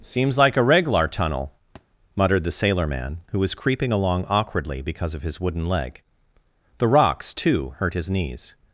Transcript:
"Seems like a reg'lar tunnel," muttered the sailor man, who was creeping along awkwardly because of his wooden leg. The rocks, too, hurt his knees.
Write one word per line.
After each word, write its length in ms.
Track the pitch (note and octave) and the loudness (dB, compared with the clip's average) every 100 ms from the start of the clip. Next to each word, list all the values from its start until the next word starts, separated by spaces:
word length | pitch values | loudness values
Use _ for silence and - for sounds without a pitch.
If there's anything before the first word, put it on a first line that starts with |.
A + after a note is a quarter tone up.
"Seems 320 | - B2+ C3+ B2+ | -4 0 0 4
like 200 | C#3 C3+ | 4 4
a 60 | |
reg'lar 440 | A#2+ E3 D#3+ F#2+ D#2 | 4 4 4 2 0
tunnel," 460 | - E2 C2+ C#2 _ _ - _ _ _ | 0 -2 -2 -6 _ _ -20 _ _ _
muttered 300 | - F#2+ F#2+ | 0 2 2
the 80 | E2 | 0
sailor 340 | - G2+ F#2 D#2 | 0 0 0 0
man, 340 | C2 C2 E2 - | -2 -6 -10 -6
who 60 | G2+ | -2
was 160 | F#2+ | -2
creeping 380 | - C#3 C3 C3 | 0 -2 -2 0
along 340 | G#2 F#2+ F2+ - | 0 2 0 0
awkwardly 540 | G2+ G#2+ F2+ D2 C2+ | -2 0 -4 -4 -6
because 320 | C#2 - E2+ | -8 -6 -6
of 80 | D#2 | -4
his 180 | D#2+ - | -8 -4
wooden 260 | F2+ E2 E2 | -4 -2 -2
leg. 360 | F2+ B1 - _ _ _ _ _ _ _ _ | -2 -4 -12 _ _ _ _ _ _ _ _
The 100 | A#2 | 4
rocks, 460 | C#3+ G#2+ C2+ - | 6 4 0 -6
too, 400 | - E3+ G#2 C2 - | -2 0 0 -2 -4
hurt 160 | F#2 | -2
his 160 | F2+ F2 | -2 -2
knees. 440 | F#2+ D#2 B1 - - _ | -2 -4 -8 -14 -18 _